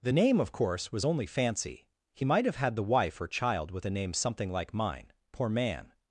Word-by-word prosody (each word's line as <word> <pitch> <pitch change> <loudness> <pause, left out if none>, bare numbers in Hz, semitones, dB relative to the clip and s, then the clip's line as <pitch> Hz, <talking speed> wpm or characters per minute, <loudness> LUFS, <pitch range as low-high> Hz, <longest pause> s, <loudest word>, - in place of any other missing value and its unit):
The 125 +1 +2
name 240 - +6
of - - -1
course 90 0 -1
was - - -2
only 155 +2 +1
fancy, 120 -6 -2 0.2
he 135 - -5
might 180 - +4
have 250 - 0
had 130 -4 0
the 110 - -1
wife 125 +6 +2
or 85 - -5
child 120 0 -1
with 95 +1 -8
a 100 - -2
name 95 -2 -3
something 105 -2 -1
like 90 -2 -4
mine, 110 -1 -3 0.2
poor 125 -3 -2
man! 120 +1 -2
115 Hz, 225 wpm, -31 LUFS, 100-130 Hz, 0.2 s, name